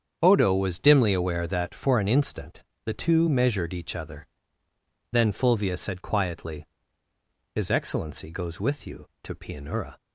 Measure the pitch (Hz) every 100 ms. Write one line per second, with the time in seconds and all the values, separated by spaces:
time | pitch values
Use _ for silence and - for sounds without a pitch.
0 | _ _ 175 190 107 95 95 90 143 147
1 | 110 95 90 85 85 90 87 - 139 120
2 | 101 131 143 - 78 - _ _ - 107
3 | - 165 165 131 123 101 85 87 - 87
4 | 76 76 - _ _ _ _ _ _ _
5 | _ 120 113 - 127 113 98 90 - 95
6 | - 107 92 82 85 76 - _ _ _
7 | _ _ _ _ _ - 101 127 - 120
8 | 80 - 80 85 87 85 107 147 - 69
9 | 76 _ - 85 - 73 71 104 80 -
10 | _